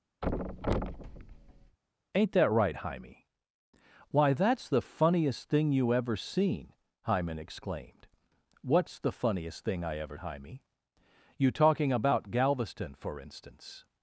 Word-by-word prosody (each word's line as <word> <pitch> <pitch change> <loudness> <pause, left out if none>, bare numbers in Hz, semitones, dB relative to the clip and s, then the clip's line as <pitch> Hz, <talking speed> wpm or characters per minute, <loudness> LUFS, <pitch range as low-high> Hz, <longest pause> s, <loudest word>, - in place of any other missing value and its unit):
Ain't 210 +2 +3
that 180 - +5
right, 105 -10 +3
Hymie?" - - -10 0.8
"Why, 145 -1 +5
that's 230 - +1
the - - +3
funniest 160 -5 +1
thing 150 -1 +3
you 125 -3 +3
ever 120 -2 0
seen!" 185 - -2 0.3
Hyman 85 -3 -1
exclaimed. 80 - -10 0.5
"What's - - +1
the - - -1
funniest 95 -9 -3
thing 85 -2 -2
I 80 -2 -4
ever 75 -1 -8
Hymie?" 75 -5 -11 0.7
"You 135 -2 +3
talking 155 -3 +4
about 125 +2 +1
Galveston, 120 - 0
for 75 - -8
instance." - - -16
125 Hz, 115 wpm, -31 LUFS, -, 0.8 s, that